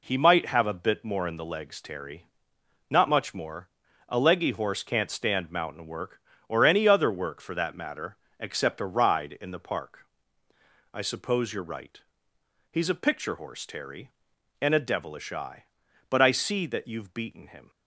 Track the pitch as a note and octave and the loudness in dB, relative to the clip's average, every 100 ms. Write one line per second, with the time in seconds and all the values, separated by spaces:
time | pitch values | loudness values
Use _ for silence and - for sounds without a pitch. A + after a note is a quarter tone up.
0 | - C3 D#3+ F3+ - B2 G#2 F#2 A2 G#2+ | -2 4 6 6 4 2 2 2 2 0
1 | A2+ G2 F2 E2 E2 D#2+ D2+ - - D2 | -2 -2 -2 -4 -6 -8 -8 -14 -12 -12
2 | C#2+ D#2+ _ _ _ _ _ _ _ D3+ | -12 -14 _ _ _ _ _ _ _ 4
3 | E3+ D3 - F#2+ D#2+ D#2+ F#2 _ _ _ | 6 2 2 -10 -10 -10 -14 _ _ _
4 | _ B2 C#3+ F3 D#3+ A2 G#2 G2 - A#2 | _ 4 4 4 0 0 0 -2 -2 -2
5 | G2+ - A2+ G2 E2 E2+ D#2+ D2+ D#2+ D#2+ | -2 -2 -2 -2 -2 -6 -6 -8 -10 -10
6 | F#2 - _ _ _ A2+ C3+ G3 G#3+ G3+ | -10 -14 _ _ _ 4 6 6 6 6
7 | C#3+ F2+ F2 D2 - F2 E2 F2+ D#2 D2 | 4 0 -4 -6 -8 -4 -4 -6 -10 -8
8 | F2 - _ _ G#2+ - B2+ - G2 G2+ | -10 -12 _ _ -8 -2 -2 -2 -4 2
9 | A#2 D#2+ D2 - F#2 F2+ - F#2 B1+ - | 2 2 -2 -12 -10 -12 -6 -8 -8 -20
10 | _ _ _ _ _ _ _ _ _ G2+ | _ _ _ _ _ _ _ _ _ -8
11 | G2+ A2 - B2 A2+ G#2 E2 C#2+ C#2+ - | -8 -8 0 0 0 -6 -8 -10 -12 -20
12 | _ _ _ _ _ _ _ E3 E3 E3+ | _ _ _ _ _ _ _ -4 -2 0
13 | C#4+ - - E2+ C#2+ B1 - D#2 C#2 D2 | 0 -2 -6 -8 -10 -14 -12 -12 -12 -14
14 | C3 _ _ _ _ _ D3 D#3 B2+ F#2+ | -18 _ _ _ _ _ 0 0 0 -4
15 | E2 D2+ - E2 C2+ - _ _ _ _ | -4 -12 -8 -8 -8 -12 _ _ _ _
16 | _ C3 C3 B2+ - G3+ D#3+ A2+ - A2+ | _ 4 4 4 -2 -2 -2 -6 -6 -10
17 | G2 A#2 A2+ - - D2 - _ | -8 -10 -10 -12 -20 -20 -20 _